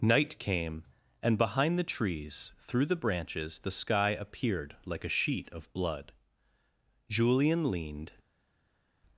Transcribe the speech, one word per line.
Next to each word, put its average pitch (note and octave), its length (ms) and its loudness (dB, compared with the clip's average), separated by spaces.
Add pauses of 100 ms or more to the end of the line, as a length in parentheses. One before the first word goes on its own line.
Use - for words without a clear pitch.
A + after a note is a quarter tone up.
Night A#2 360 4
came, E2 440 -2 (380)
and A#2 160 4
behind C3 400 2
the F3+ 60 -2
trees, E2 720 -4
through C3 300 0
the F3 80 0
branches, E2+ 640 -2
the G2 100 -4
sky G2+ 400 2
appeared G2+ 760 -2
like E2+ 220 -6
a E2 40 -4
sheet - 420 -2
of E2 220 -12
blood. D#2+ 380 -2 (960)
Julian C3 640 4
leaned D#2 440 -4 (1040)